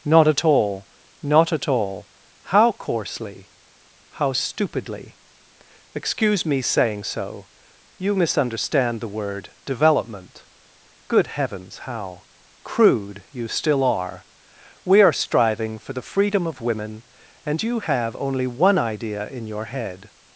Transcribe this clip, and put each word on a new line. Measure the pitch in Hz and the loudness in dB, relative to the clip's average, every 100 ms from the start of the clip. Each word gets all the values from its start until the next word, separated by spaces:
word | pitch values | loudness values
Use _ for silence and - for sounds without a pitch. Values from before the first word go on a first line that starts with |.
"Not | 143 165 156 | 6 6 6
at | 143 | 4
all, | 165 139 104 98 - _ _ _ | 4 4 2 -2 -10 _ _ _
not | 143 151 165 | 2 4 4
at | 151 - | 0 0
all! | 127 98 98 - _ _ _ | 0 -2 -6 -12 _ _ _
How | - 196 233 | 0 4 4
coarsely, | - - 117 101 - 107 104 95 _ _ _ _ _ _ | 0 -4 -4 -4 -8 -10 -10 -20 _ _ _ _ _ _
how | - 139 | -4 -2
stupidly | 127 - - 202 131 104 104 - - _ _ _ _ - - _ | -2 -6 -4 -4 -4 -8 -12 -12 -20 _ _ _ _ -20 -20 _
excuse | 151 - - 214 208 160 | -8 -8 0 2 2 0
me | 139 | 0
saying | 123 - 120 104 | 0 2 2 0
so | 101 - 98 107 - _ _ _ _ _ | -6 -6 -8 -10 -16 _ _ _ _ _
you | 185 196 | -2 0
misunderstand | 170 - 123 113 - 147 123 117 | 0 0 -2 -4 -2 0 0 -2
the | 110 | -6
word | 104 101 101 92 _ - | -4 -4 -6 -10 _ -8
development! | 123 156 139 107 104 92 - - _ _ _ _ _ _ | 2 4 4 0 -12 -14 -20 -20 _ _ _ _ _ _
Good | 226 - | 0 2
heavens, | - 139 95 98 - | -2 -4 -4 -12 -14
how... | - 117 95 90 _ _ _ _ | -10 -8 -10 -12 _ _ _ _
crude | - - 214 120 101 98 - | -8 4 6 6 -2 -12 -12
you | 127 117 | -8 -6
still | - 156 139 | -2 0 2
are! | 131 101 92 92 - _ _ - - - - | 2 0 -4 -8 -20 _ _ -20 -20 -12 4
We | 202 | 6
are | 196 | 6
striving | - - 139 113 110 110 110 | 4 0 2 4 2 -4 -6
for | - | -8
the | 123 - | -8 -4
freedom | - 202 190 170 | -2 0 0 -2
of | 139 | -4
women | 117 107 107 107 - _ - _ - | -4 -2 -4 -10 -16 _ -20 _ -4
and | 156 | -2
you | 220 240 | -2 -4
have | - 131 117 117 | 0 0 0 -4
only | 139 131 127 | -4 -2 -2
one | 120 185 190 | 2 2 4
idea | 117 104 113 104 104 | 0 -2 -4 -4 -6
in | 131 110 | -8 -6
your | 107 110 | -6 -6
head... | 131 107 92 95 _ _ | -6 -6 -8 -16 _ _